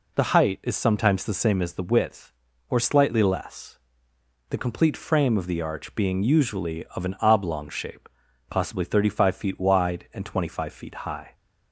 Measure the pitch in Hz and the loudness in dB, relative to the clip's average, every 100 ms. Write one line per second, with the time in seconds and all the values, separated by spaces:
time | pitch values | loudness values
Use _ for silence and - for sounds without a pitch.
0 | _ - 127 175 123 95 - - 123 104 | _ -2 2 4 2 0 -6 0 0 4
1 | 110 95 - 101 110 95 87 - 92 117 | 2 2 -2 -2 0 0 -2 -4 0 0
2 | 80 - - _ _ _ _ 123 - 143 | 0 -8 -20 _ _ _ _ -2 2 2
3 | 139 113 98 90 - - - - _ _ | 2 4 2 0 -6 -16 -20 -20 _ _
4 | _ _ _ _ _ 110 123 - 160 - | _ _ _ _ _ -6 -4 0 0 0
5 | - 156 139 107 90 85 80 78 - - | -2 2 2 2 0 -4 -4 -6 -8 -2
6 | 98 92 107 156 123 98 85 80 - - | 0 0 2 2 2 -2 -4 -6 -8 -6
7 | 92 92 110 110 95 76 73 - - - | -6 0 4 4 2 -6 -8 -10 -10 -12
8 | - _ _ _ _ 98 90 92 87 104 | -20 _ _ _ _ -4 -2 -4 0 0
9 | 101 - 98 92 98 95 92 95 90 87 | 0 2 0 2 -6 -2 2 2 0 -4
10 | - 107 92 95 87 - 78 - 87 - | -10 -12 -6 -4 -4 -6 -8 -10 -14 -10
11 | - 76 76 _ _ _ _ | -8 -8 -12 _ _ _ _